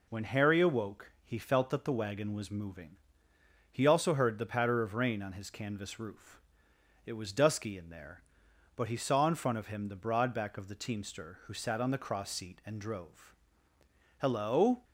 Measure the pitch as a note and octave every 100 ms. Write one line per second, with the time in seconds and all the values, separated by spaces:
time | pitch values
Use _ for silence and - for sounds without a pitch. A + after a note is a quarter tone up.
0 | _ A2 G#2 C3 D3 E3 F3+ B2+ G2+ G2+
1 | - _ _ A#2 - C3 B2+ C#3 - A#2+
2 | G#2 G2+ G#2 G#2 F#2+ G#2 G#2 F2+ D#2 F2
3 | _ _ _ _ _ _ _ - C3+ E3
4 | F#3 C#3+ A#2+ G#2+ A2+ A#2+ A#2+ A#2+ A2 G#2+
5 | B2 G#2+ G2 F2+ F#2+ - G#2 G2+ G2 -
6 | A2 - - - _ _ _ _ _ _
7 | - A2+ G#2+ G2+ D3+ - G#2+ F#2+ E2 E2
8 | C#2+ F2 _ _ _ _ _ - A2 A#2
9 | - C#3 D#3 E3+ C3+ A2+ - G#2 G2+ G2
10 | A2+ A2+ B2 A2 G#2 - G2 G#2 - A2
11 | G2+ - D#2+ F#2 - G2+ - A2+ B2+ C3+
12 | - G2+ G2 - F2+ F#2 - G#2+ G#2 G#2
13 | E2 - - _ _ _ _ _ _ _
14 | _ _ C#3 A2+ G#2 C3+ A3+ B3 _